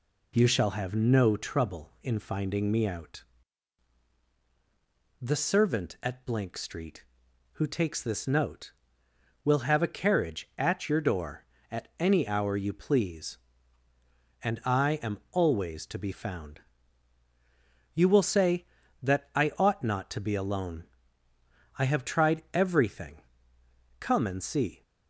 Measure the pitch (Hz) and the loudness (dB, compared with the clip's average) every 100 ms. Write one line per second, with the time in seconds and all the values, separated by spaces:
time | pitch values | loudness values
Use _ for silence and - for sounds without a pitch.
0 | _ _ _ 117 120 - 107 101 95 107 | _ _ _ 4 4 4 0 -2 -4 0
1 | 113 131 120 104 - 143 113 85 - _ | 4 6 6 2 -2 -2 -2 -4 -12 _
2 | - 110 - 98 98 101 104 113 107 85 | -4 -4 -4 -4 -2 0 0 0 0 -4
3 | 78 - _ _ _ _ _ _ _ _ | -12 -20 _ _ _ _ _ _ _ _
4 | _ _ _ _ _ _ _ _ _ _ | _ _ _ _ _ _ _ _ _ _
5 | _ _ 120 147 - 196 214 117 87 - | _ _ -4 -2 2 2 2 0 -4 -6
6 | 127 123 - 113 92 - - 85 82 - | -8 -6 -6 -4 -4 -8 -10 -10 -12 -14
7 | _ _ _ _ _ - 151 - 160 - | _ _ _ _ _ -6 -4 -2 -4 -4
8 | 120 104 - 147 107 - - _ _ _ | -4 -4 0 0 -2 -6 -20 _ _ _
9 | _ _ _ _ 147 147 123 151 170 - | _ _ _ _ 0 0 2 0 0 0
10 | 196 175 85 80 - - 143 180 - 156 | 2 2 0 -8 -16 -4 -2 -2 -2 0
11 | 139 98 78 69 _ _ _ 113 - - | 2 0 -4 -10 _ _ _ -10 -10 -2
12 | 180 196 110 104 101 101 101 98 - 139 | 2 2 2 -2 0 -2 -4 -8 0 0
13 | 95 80 - - _ _ _ _ _ _ | 2 -6 -14 -16 _ _ _ _ _ _
14 | _ _ _ _ 120 113 127 127 143 151 | _ _ _ _ -6 -4 0 2 2 0
15 | 113 104 _ 180 165 110 87 78 - 98 | -4 -6 _ 2 2 2 -2 -6 -10 -6
16 | 98 - 104 90 76 73 _ _ _ _ | -6 -6 -8 -8 -12 -18 _ _ _ _
17 | _ _ _ _ _ _ _ _ _ - | _ _ _ _ _ _ _ _ _ 2
18 | 180 202 190 202 180 175 _ _ _ _ | 6 6 4 2 2 0 _ _ _ _
19 | 127 143 _ 139 147 - 190 196 117 101 | 0 0 _ 0 0 2 2 2 -2 -4
20 | - 120 104 101 98 98 92 82 80 _ | -4 -6 -2 -2 -2 -4 -4 -8 -14 _
21 | _ _ _ _ _ _ _ - 131 147 | _ _ _ _ _ _ _ -4 -2 -2
22 | 127 - 156 160 _ 170 185 170 110 - | -2 2 2 2 _ -2 2 2 2 -4
23 | 69 73 _ _ _ _ _ _ _ _ | -14 -16 _ _ _ _ _ _ _ _
24 | - 247 107 92 - 151 101 - _ _ | -2 0 0 -2 -4 -2 -2 -6 _ _